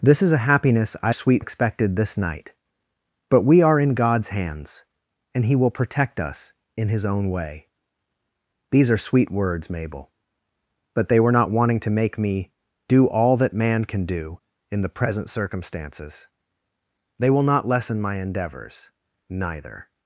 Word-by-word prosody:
"This 145 +6 +7
is 185 - +4
a 135 -4 +1
happiness 125 -6 +3
I 115 +2 +2
sweet 125 +1 +2
expected 110 -5 -2
this 110 -1 -1
night; 85 -6 -6 0.8
but - - +7
we 165 +7 +7
are 155 -2 +5
in 140 -3 +2
God's 115 -2 +1
hands, 85 -7 -8 0.5
and 125 -3 -1
He 140 - +3
will 130 -2 +3
protect 130 -2 -3
us 75 -5 -7 0.2
in 110 -2 -3
His 110 -1 -2
own 100 -2 -2
way. 80 -3 -8 1.0
These 135 -2 +5
are 110 - +3
sweet 130 +3 +2
words, 90 -4 -4
Mabel; 80 -5 -11 0.8
but - - -1
they 115 - +5
were 120 +2 +4
not 120 -4 +3
wanting 115 0 +1
to 110 -1 -1
make 110 0 -2
me 95 -3 -3 0.4
do 130 0 +6
all 120 +3 +3
that 130 -3 0
man 115 0 0
can 100 -4 -5
do 85 -1 -7 0.3
in 100 -1 -3
the 95 - -6
present 110 -4 -3
circumstances; 85 - -7 0.9
they 125 +2 +2
will 140 +1 +3
not 140 -2 +2
lessen 125 -3 -1
my 100 -1 -4
endeavors, 90 -9 -8 0.4
neither." 85 -5 -9
110 Hz, 160 wpm, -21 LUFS, 95-125 Hz, 1.0 s, This